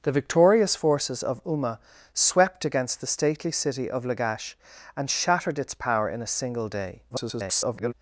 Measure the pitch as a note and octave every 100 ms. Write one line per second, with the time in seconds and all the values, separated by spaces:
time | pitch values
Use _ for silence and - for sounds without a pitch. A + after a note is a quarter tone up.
0 | - C#3 - E3 F3+ A3+ G3 - D#3 C#3+
1 | - B2+ - A#2+ F3+ D3+ B2 A2+ _ -
2 | - - - F#3 F#3 - D3+ C3+ B2+ -
3 | - - D3+ D#3 E3+ - D3 C3 B2 B2+
4 | B2 B2 A2+ G#2+ - - - - - -
5 | C#3 - - F3 - D3 C3+ - B2+ A2+
6 | G#2 A2+ A2+ - B2+ A#2+ A2 G#2 F#2 -
7 | _ A2+ A#2 A#2+ F#2+ - B2+ A#2+ A2+ -